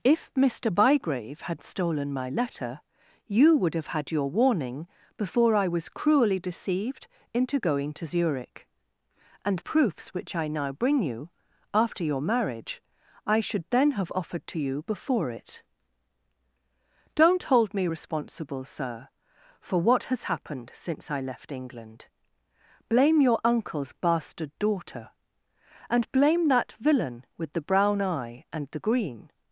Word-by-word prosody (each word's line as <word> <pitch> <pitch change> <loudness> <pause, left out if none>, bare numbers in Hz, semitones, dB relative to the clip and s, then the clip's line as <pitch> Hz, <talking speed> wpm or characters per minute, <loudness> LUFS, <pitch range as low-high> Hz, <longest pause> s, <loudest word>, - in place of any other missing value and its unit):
If 300 +6 +3
Mister 260 -4 +2
Bygrave 165 - +2
had 170 - -6
stolen 155 -6 -1
my 130 -2 -4
letter, 245 - -3 0.5
you 285 +9 +6
would 170 -2 0
have 160 -2 -3
had 155 -2 -3
your 140 -3 0
warning 170 - +1 0.3
before 225 +3 +3
I 200 -3 +3
was 170 -1 -1
cruelly 245 -11 +3
deceived 185 +6 -3 0.3
into 255 +3 +2
going 150 - -1
to 165 +2 -7
Zurich; 155 -6 -2 0.8
and 195 -3 0
proofs 250 - 0
which 180 - -6
I 160 -2 -1
now 145 -2 -3
bring 260 - +2
you, 140 +1 -5 0.5
after 220 -3 +2
your 145 -4 -1
marriage, 170 - -2 0.5
I 215 +1 +4
should 200 -5 -2
then 275 +4 +4
have 195 -9 -3
offered 175 -2 -5
to 165 - -4
you 140 0 -2
before 215 - -1
it. 115 - -7 1.5
Don't 340 +4 +6
hold 230 -7 +3
me 190 -2 +1
responsible, 155 -4 -3
sir, 130 -3 -5 0.5
for 180 -5 -1
what 245 +6 +4
has 255 -3 0
happened 125 -5 -5
since 165 -4 -4
I 140 -2 -1
left 130 +1 -8
England. 120 -4 -11 0.8
Blame 280 +7 +5
your 245 -4 +5
uncle's 220 - 0
bastard 165 -3 -1
daughter, 205 -4 -3 0.8
and 240 -1 +2
blame 305 +5 +4
that 255 -4 +3
villain 220 - +1
with 160 -3 -7
the 165 -4 -3
brown 200 +1 +3
eye 140 -11 -3
and 150 -4 -5
the 155 - -7
green!" 210 - -2
180 Hz, 140 wpm, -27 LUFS, 145-235 Hz, 1.5 s, you